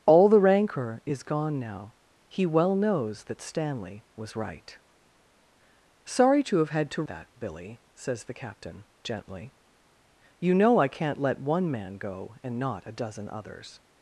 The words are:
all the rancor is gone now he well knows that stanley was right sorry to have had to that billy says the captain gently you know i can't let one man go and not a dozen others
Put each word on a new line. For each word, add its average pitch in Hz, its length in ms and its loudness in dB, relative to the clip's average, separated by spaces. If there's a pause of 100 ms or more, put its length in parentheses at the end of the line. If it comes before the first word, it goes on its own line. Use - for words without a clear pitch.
all 175 240 10
the 214 100 10
rancor 190 640 2
is 143 180 -6
gone 151 360 -4
now 107 340 -10 (340)
he - 180 -2
well 170 300 2
knows 175 500 -2
that - 160 -10
stanley 113 640 -8 (120)
was 110 200 -12
right 98 420 -10 (1300)
sorry 269 380 4
to 202 140 0
have 156 140 2
had 156 200 -2
to 165 160 -6
that 82 200 -14 (100)
billy 98 440 -12 (120)
says 120 300 -8
the 120 100 -12
captain 104 520 -14 (180)
gently 95 500 -10 (840)
you 180 140 2
know 214 260 6
i 139 80 4
can't 147 320 -4
let 139 200 0
one 160 300 -2
man 101 280 -8
go 98 440 -10
and 120 160 -8
not 123 280 -6
a 113 60 -14
dozen 110 360 -10
others - 520 -16 (220)